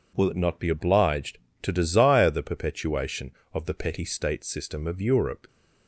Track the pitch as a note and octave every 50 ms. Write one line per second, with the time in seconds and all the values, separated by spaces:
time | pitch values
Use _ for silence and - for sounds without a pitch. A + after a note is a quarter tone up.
0 | _ _ _ - G2 F2+ D#2 F2+ F2+ E2+ D#2+ _ - E2+ D#2+ D2+ F2 F2 F#2+ G#2
1 | G2 D#2+ D2 D2 C#2+ - - - _ _ _ _ - - F2 F2+ E2+ D#2+ F2 G#2+
2 | B2 C#3 C#3+ B2 G2 E2 D2 D#2 C#2+ - - - - D#2 - - - D#2+ D2 C#2
3 | C2+ C2+ - - C#2 C2+ _ _ _ _ - E2 D#2+ - F2+ _ - E2 D#2+ -
4 | F2 - - - - D2+ D2+ - - - - - - - - D2+ D2+ E2 F2 F#2
5 | G2 A#2 C3 A#2+ D#2+ B1+ - _ - - _ _ _ _ _ _ _